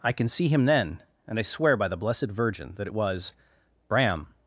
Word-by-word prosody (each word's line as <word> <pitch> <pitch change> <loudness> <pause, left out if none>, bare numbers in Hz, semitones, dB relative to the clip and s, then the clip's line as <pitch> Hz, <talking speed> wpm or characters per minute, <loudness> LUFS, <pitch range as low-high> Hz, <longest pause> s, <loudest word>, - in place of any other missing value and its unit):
I 120 - +2
can 120 -1 -1
see 165 +9 +2
him 145 -4 +4
then, 150 -3 +2 0.2
and 110 - -6
I - - +2
swear 150 +7 +3
by 105 - 0
the 95 -1 -6
Blessed 110 +2 -2
Virgin 100 -3 -3
that 100 0 -7
it - - -10
was 95 -4 -2 0.6
Bram! - - +1
115 Hz, 215 wpm, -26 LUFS, 100-125 Hz, 0.6 s, him